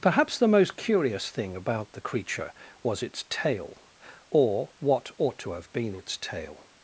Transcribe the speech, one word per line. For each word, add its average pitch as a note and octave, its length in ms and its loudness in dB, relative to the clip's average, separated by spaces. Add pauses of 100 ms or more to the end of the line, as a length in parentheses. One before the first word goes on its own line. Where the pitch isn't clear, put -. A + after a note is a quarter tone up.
Perhaps G3 380 2
the A#3 80 6
most G3+ 300 6
curious D3 520 0
thing F#2+ 260 -6
about G#2 380 -4
the A2+ 80 -14
creature - 540 -6 (280)
was A2+ 220 -2
its - 240 -10
tail, G#2+ 500 -4 (520)
or B2+ 500 2
what C3+ 380 0
ought C#3 220 0
to G2+ 120 -8
have E2+ 220 -10
been A2+ 200 -2
its - 220 -10
tail. D#2+ 500 -10 (180)